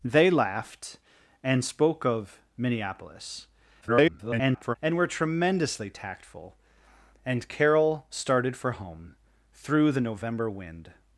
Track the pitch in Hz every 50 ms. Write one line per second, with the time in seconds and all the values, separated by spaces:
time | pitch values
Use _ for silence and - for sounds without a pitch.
0 | - 123 110 151 170 190 175 147 113 95 95 113 123 - - _ - - - _
1 | _ _ _ _ _ _ _ _ - 131 131 127 120 - - - 151 160 160 160
2 | - 127 117 113 101 98 - - _ _ _ - 123 123 120 113 104 98 95 -
3 | 95 78 78 - - - - - - _ _ _ _ _ _ _ - - 117 123
4 | 147 165 - - 104 113 117 117 131 135 127 - - - 120 _ - 156 170 170
5 | 175 - - - 170 160 160 165 175 180 190 185 156 123 - - 107 98 - -
6 | - 98 90 - - - - 87 80 92 - _ _ _ _ _ _ _ _ _
7 | _ _ _ _ _ 127 127 123 - _ - - 147 151 151 156 156 156 156 147
8 | - _ - - - - 131 127 123 131 127 - - 127 120 - 101 87 82 80
9 | 85 85 - _ _ _ _ _ _ _ _ - - - 147 151 151 151 131 135
10 | 120 113 110 104 113 117 117 113 117 110 101 98 92 82 80 82 80 - - _
11 | _ _ _